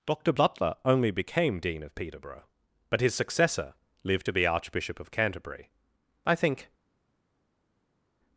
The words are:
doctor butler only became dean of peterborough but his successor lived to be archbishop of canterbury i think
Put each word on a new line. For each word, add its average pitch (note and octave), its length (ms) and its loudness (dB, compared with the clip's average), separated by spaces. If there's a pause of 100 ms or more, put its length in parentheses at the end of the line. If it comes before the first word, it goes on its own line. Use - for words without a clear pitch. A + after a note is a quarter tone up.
doctor D#3 260 0
butler B2+ 440 2 (100)
only C3 240 4
became G2 500 -2
dean D#2+ 240 -4
of D2 100 -16
peterborough D2 500 -10 (440)
but A#2 140 2
his B2+ 120 2
successor A2 600 0 (280)
lived F#2+ 240 0
to G#2 60 -2
be F2+ 140 2
archbishop E2+ 540 -2
of E2 100 -14
canterbury F2+ 600 -4 (560)
i E3 100 4
think D3 320 -2 (1700)